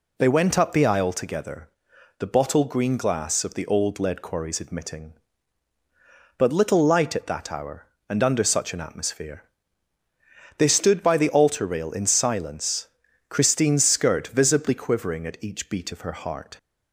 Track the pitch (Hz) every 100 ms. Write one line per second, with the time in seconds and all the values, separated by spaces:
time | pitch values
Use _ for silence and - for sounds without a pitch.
0 | _ _ 131 147 180 180 170 156 135 98
1 | 92 - 90 82 73 71 80 _ _ -
2 | _ _ 95 127 135 151 139 127 127 127
3 | 107 82 78 - 95 - 90 101 101 98
4 | 95 90 - 85 80 - 85 85 - 78
5 | 78 - _ _ _ _ _ _ _ _
6 | _ _ _ _ 123 165 208 190 151 170
7 | 151 - - 80 - 73 71 76 _ _
8 | _ 104 127 123 104 - - 90 78 -
9 | - - 78 71 _ _ _ _ _ _
10 | _ _ _ - - - 147 - 196 190
11 | 175 165 151 147 147 - 95 85 80 -
12 | 101 - 123 110 78 78 - - - _
13 | _ _ _ - 143 - 156 147 - -
14 | 135 85 - 127 135 151 139 127 - 117
15 | 92 80 82 - 107 - - 98 - 87
16 | 90 82 87 71 - - _ _ _